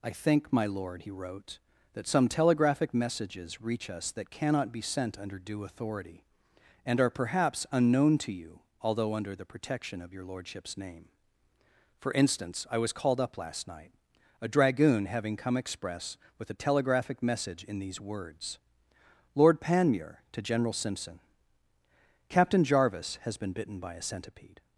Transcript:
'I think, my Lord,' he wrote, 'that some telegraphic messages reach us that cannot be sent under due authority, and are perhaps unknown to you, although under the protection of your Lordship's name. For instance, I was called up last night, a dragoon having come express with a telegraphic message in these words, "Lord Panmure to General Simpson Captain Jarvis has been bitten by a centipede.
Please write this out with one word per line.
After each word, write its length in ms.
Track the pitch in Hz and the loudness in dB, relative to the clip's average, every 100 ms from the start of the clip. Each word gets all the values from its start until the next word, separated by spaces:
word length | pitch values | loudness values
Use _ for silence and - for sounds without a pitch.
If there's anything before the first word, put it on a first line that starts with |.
'I 80 | 117 | -8
think, 420 | - 160 147 - | -2 4 4 4
my 120 | 123 | 0
Lord,' 380 | 107 98 92 90 | 2 -4 -6 -8
he 100 | 101 | -10
wrote, 480 | 95 90 98 - - _ _ _ | -10 -10 -12 -14 -20 _ _ _
'that 140 | - - | -12 0
some 220 | 143 123 | 4 4
telegraphic 640 | - 165 156 151 143 160 | 4 4 6 2 2 0
messages 680 | 120 120 - 101 92 82 - | 0 -2 -4 -8 -10 -12 -10
reach 280 | 113 117 - | -6 -6 -6
us 220 | 85 - | -8 -8
that 200 | - 95 | -8 -12
cannot 400 | - 151 151 131 | -4 0 2 0
be 100 | 117 | -6
sent 380 | - - 120 101 | -6 -4 -4 -6
under 200 | 101 98 | -10 -10
due 260 | 90 104 | -10 -8
authority, 600 | 98 - 113 104 87 82 _ _ _ _ _ _ | -10 -8 -8 -8 -10 -18 _ _ _ _ _ _
and 160 | - 120 | -2 2
are 100 | 123 | 2
perhaps 560 | - 113 185 160 - - | 2 -2 2 0 -2 -2
unknown 460 | 131 120 131 151 151 | 4 6 6 6 4
to 120 | - | 0
you, 300 | 92 82 87 _ _ | -10 -12 -20 _ _
although 340 | 113 110 107 | -2 0 0
under 200 | 107 101 | -2 -6
the 100 | 98 | -8
protection 560 | 92 107 - 127 - 92 | -12 -14 -8 -8 -8 -12
of 120 | 87 | -12
your 120 | 95 | -14
Lordship's 520 | 92 92 90 98 - - | -12 -12 -12 -14 -12 -12
name. 320 | 95 85 - _ _ _ _ _ _ _ _ _ | -12 -14 -20 _ _ _ _ _ _ _ _ _
For 140 | - | -2
instance, 520 | 139 139 - 87 87 - | 4 4 4 -6 -10 -4
I 60 | 117 | -2
was 160 | 113 | -2
called 260 | - 143 123 | 0 0 0
up 180 | 123 - | -2 -6
last 300 | 82 - - | -10 -10 -12
night, 260 | 80 76 _ _ _ _ _ | -14 -16 _ _ _ _ _
a 60 | 113 | 0
dragoon 600 | 143 135 127 151 113 98 | 4 4 6 6 6 2
having 280 | 120 107 | -2 -4
come 220 | 107 127 127 | -4 -2 -2
express 600 | - - 92 87 - - _ _ | -2 -8 -8 -8 -10 -14 _ _
with 120 | 110 | -12
a 120 | 95 | -4
telegraphic 600 | 147 143 131 127 - - | 2 2 4 0 0 -2
message 440 | 120 117 - 85 | -2 -2 -6 -10
in 140 | - 101 | -8 -8
these 200 | 95 92 | -6 -10
words, 600 | 101 104 85 76 - - _ _ _ _ _ _ _ | -10 -8 -10 -12 -14 -14 _ _ _ _ _ _ _
"Lord 240 | 139 156 160 | 6 8 8
Panmure 640 | - 180 175 101 80 - _ | 2 4 6 2 -4 -16 _
to 100 | - | -10
General 320 | 101 117 117 | -2 0 0
Simpson 460 | 104 107 95 - 87 _ _ _ _ _ _ _ _ _ _ _ | -2 -4 -6 -8 -16 _ _ _ _ _ _ _ _ _ _ _
Captain 340 | 185 180 185 | 4 6 6
Jarvis 540 | 139 139 127 87 - - | 6 4 4 0 -10 -8
has 140 | 120 104 | -8 -6
been 160 | 98 | -6
bitten 260 | 90 104 98 | -6 -8 -8
by 160 | 90 | -10
a 80 | 85 | -10
centipede. 580 | - 95 - - - - _ | -8 -10 -12 -20 -20 -20 _